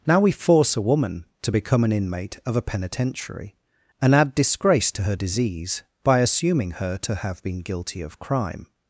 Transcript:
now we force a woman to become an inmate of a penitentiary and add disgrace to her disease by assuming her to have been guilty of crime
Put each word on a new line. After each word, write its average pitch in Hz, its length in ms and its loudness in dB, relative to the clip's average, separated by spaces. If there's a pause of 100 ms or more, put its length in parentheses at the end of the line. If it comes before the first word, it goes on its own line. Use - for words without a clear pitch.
now 165 140 6
we 202 120 6
force 156 440 4
a 113 60 -2
woman 101 440 0 (180)
to - 80 -2
become 113 340 2
an 110 80 2
inmate 95 540 -4
of 117 100 -4
a 120 60 0
penitentiary - 920 -6 (460)
and 135 140 6
add 143 200 2
disgrace 147 560 2
to 98 120 -6
her 98 140 0
disease 92 720 -4 (200)
by 135 160 4
assuming 123 520 0
her 92 260 -4
to - 180 -4
have 95 280 -8
been 90 180 -6
guilty 87 400 -8
of 76 180 -12
crime 120 480 -4 (220)